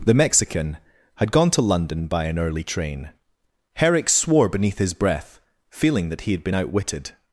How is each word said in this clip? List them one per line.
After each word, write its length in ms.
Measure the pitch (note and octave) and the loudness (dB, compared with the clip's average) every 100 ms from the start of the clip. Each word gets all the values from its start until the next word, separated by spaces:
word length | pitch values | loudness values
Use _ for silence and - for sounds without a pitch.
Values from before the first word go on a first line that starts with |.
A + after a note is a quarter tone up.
The 100 | G#2+ | 4
Mexican 600 | B2 D#3 - A2 F2 D#2 D2+ _ _ _ - | 4 4 2 0 -4 -4 -8 _ _ _ -4
had 140 | G#2+ | 2
gone 200 | D3+ F3 | 4 4
to 100 | E3 | 2
London 460 | A2 F2 E2 D#2+ D#2+ | 2 0 0 -4 -4
by 160 | E2+ | -2
an 160 | D#2+ E2 | -2 -2
early 240 | E2 D#2+ | -2 -4
train. 460 | D#2+ - D#2 C#2 C#2 _ _ _ _ _ _ | -6 -6 -6 -8 -12 _ _ _ _ _ _
Herrick 340 | - D#3+ E3+ - | 0 2 2 2
swore 400 | - - D#3 G#2+ | 0 4 4 4
beneath 300 | G2 G#2 - | 2 -2 0
his 160 | F#2+ | -4
breath, 440 | F2 G2 D2 - - _ _ _ | 0 -2 -2 -6 -20 _ _ _
feeling 400 | - D#3 C3 E2+ | -2 0 0 -2
that 120 | E2 | -4
he 100 | - | -2
had 120 | F2+ | -2
been 120 | F#2+ | -2
outwitted. 580 | F#2+ F2+ G2+ - D2 C#2 _ _ | -2 -2 -2 -4 -8 -12 _ _